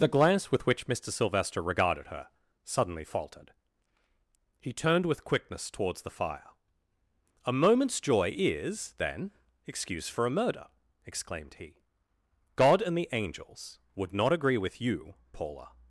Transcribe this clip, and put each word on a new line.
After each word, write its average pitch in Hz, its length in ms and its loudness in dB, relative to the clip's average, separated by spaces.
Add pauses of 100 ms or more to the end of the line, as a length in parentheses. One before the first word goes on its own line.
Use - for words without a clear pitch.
The - 160 2
glance 180 340 4
with 127 140 0
which - 220 0
Mister 117 240 -4
Sylvester 98 500 0
regarded 87 460 0
her, 71 220 -12 (340)
suddenly 87 400 -2
faltered; 80 480 -8 (1080)
he 131 140 -8
turned 170 320 2
with 156 180 0
quickness - 460 -4
towards 92 320 -4
the - 160 -12
fire. 78 300 -4 (1000)
"A 127 80 0
moment's 226 480 4
joy 101 340 4
is, 139 640 -2
then, 80 320 -4 (380)
excuse - 420 -8
for 117 160 -2
a 123 100 -2
murder," - 340 -4 (360)
exclaimed - 540 -10
he. - 180 -16 (800)
"God 151 260 6
and 175 160 -2
the 175 140 -4
angels - 680 -6 (160)
would 95 180 -4
not 107 220 2
agree 135 240 2
with 95 240 -4
you, 92 320 -4 (200)
Paula." 73 400 -10 (160)